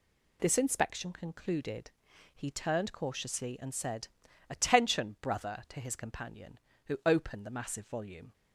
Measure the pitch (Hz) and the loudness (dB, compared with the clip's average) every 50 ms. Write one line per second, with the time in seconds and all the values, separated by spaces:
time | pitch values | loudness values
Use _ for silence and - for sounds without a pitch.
0 | _ _ _ _ _ _ _ _ - 170 - - 262 269 - - - - - - | _ _ _ _ _ _ _ _ 2 4 4 4 4 2 4 2 2 2 2 -8
1 | - 180 180 - - 165 160 - - - 175 151 135 - 110 117 - - _ _ | -8 -8 -8 -8 -10 -10 -10 -6 -2 -2 -2 0 0 -2 -6 -6 -8 -14 _ _
2 | _ _ - - - - _ - - 143 - - - 165 156 170 196 214 - - | _ _ -20 -20 -20 -20 _ -6 -6 -6 -6 -2 0 2 2 2 2 0 -4 -4
3 | 160 135 123 - - 127 - - 131 123 123 - - 131 131 - - 131 113 113 | -4 -4 -2 -4 -6 -4 -4 -4 -4 -6 -6 -6 -8 -6 -6 -4 -2 -2 -4 -4
4 | - - _ _ _ - - - - _ 233 - - - - 247 233 - - - | -8 -12 _ _ _ -20 -20 -20 -14 _ 0 0 6 10 10 10 10 8 2 0
5 | 117 104 104 _ - 135 107 - - 104 104 - - _ - 143 123 127 - - | 0 -4 -8 _ -2 -2 -2 0 -2 -6 -6 -6 -10 _ -10 -8 -6 -6 -6 -6
6 | - 113 - - 120 117 113 107 98 - 120 - _ _ _ _ _ - 143 - | -8 -10 -8 -8 -10 -10 -10 -14 -16 -16 -18 -20 _ _ _ _ _ -4 -4 0
7 | _ 165 165 160 - - - 104 101 107 123 123 120 - - 113 104 - - 117 | _ 6 6 6 4 -2 -10 -8 -8 -6 -6 -6 -6 -6 -8 -8 -8 -6 -6 -6
8 | 107 101 90 80 - - _ _ _ _ | -6 -8 -12 -14 -16 -18 _ _ _ _